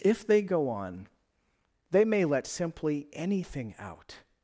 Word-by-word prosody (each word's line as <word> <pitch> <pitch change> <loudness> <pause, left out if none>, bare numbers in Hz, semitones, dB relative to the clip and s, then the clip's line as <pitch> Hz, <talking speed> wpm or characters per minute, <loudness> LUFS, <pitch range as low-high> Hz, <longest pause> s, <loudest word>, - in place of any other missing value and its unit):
If 210 +1 +2
they 210 -1 +6
go 175 -9 0
on 95 -3 -8 0.8
they 195 +4 +7
may 210 -4 +3
let 140 -5 0
simply 155 -4 -4
anything 160 - -5
out. - - -15
165 Hz, 135 wpm, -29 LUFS, 135-195 Hz, 0.8 s, they